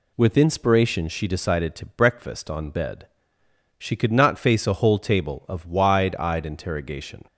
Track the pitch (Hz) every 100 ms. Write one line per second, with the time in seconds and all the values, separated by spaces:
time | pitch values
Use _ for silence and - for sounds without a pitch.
0 | _ - 117 143 156 - 120 113 117 -
1 | 80 - 101 90 - 87 82 - - -
2 | 120 - - 58 - 78 76 85 67 50
3 | - _ _ _ _ _ _ _ - 113
4 | 117 117 143 - 127 110 - 95 113 104
5 | - 98 73 69 - 85 85 87 98 98
6 | 95 - 85 82 78 76 92 78 69 71
7 | - - -